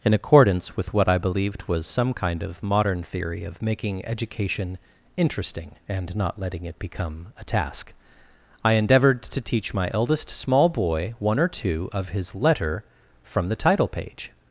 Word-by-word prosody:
In 110 - +5
accordance 105 - +6
with 95 +2 -5
what 100 -2 +4
I 90 0 +4
believed 100 +2 -2
was 85 -2 -1
some 125 +9 +1
kind 85 -7 -3
of 85 - -9
modern 100 -3 +1
theory 85 -2 -6
of - - -11
making 105 -3 -3
education 105 -5 -3 0.4
interesting 80 -3 -2
and 95 -2 -5
not 100 -1 -2
letting 90 -2 -6
it 85 - -11
become 85 -2 -7
a - - -13
task, - - -3 0.7
I 110 - +6
endeavored 130 +3 +6
to 135 - -3
teach 115 -3 -2
my 95 -2 -1
eldest 120 +8 +1
small 135 +6 +4
boy 85 - -2
one 105 +2 +1
or 165 +4 +4
two 95 - -3
of 95 -3 -4
his 95 -1 -3
letter 100 - +1 0.4
from - - -2
the - - 0
title - - +3
page. - - -9
100 Hz, 170 wpm, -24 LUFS, 90-110 Hz, 0.7 s, accordance